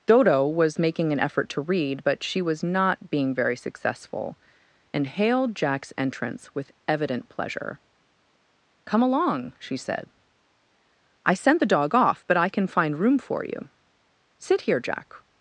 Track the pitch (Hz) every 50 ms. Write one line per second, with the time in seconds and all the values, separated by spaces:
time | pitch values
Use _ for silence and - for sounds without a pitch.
0 | _ - 220 254 269 190 147 135 135 147 160 170 165 160 151 - 165 165 165 -
1 | 165 156 147 135 - 147 - - - - - 151 139 165 190 185 151 139 135 139
2 | - 147 135 - - - - 190 180 165 156 151 - 170 180 190 190 190 - _
3 | - - - 147 135 131 131 131 120 123 123 - - - - - - 113 120 -
4 | - - - 107 101 - - _ _ _ _ _ _ _ _ _ _ _ - 147
5 | 143 131 - 185 208 226 247 254 262 240 202 - 165 143 135 139 - - - -
6 | 131 135 - - - 120 - - - - _ 143 139 _ _ _ _ - 156 151
7 | 151 131 127 120 - _ - - - - - - - - - _ _ _ _ _
8 | _ _ _ _ _ _ _ _ _ _ _ _ _ _ _ _ _ - - 220
9 | 247 254 262 285 359 302 175 131 123 127 - _ - - 135 127 - - - -
10 | - _ _ _ _ _ _ _ _ _ _ _ _ _ _ _ _ _ _ _
11 | _ _ _ _ _ - 185 - - 269 302 330 302 202 190 147 143 151 - 247
12 | 233 139 - - _ - 175 175 170 190 - 214 190 180 - 185 165 151 147 147
13 | 190 247 285 262 - - - - - - - - - 139 _ _ _ _ _ _
14 | _ _ _ _ _ _ _ _ - - 370 392 - 233 170 127 - - - -
15 | - _ - - _ _ _ _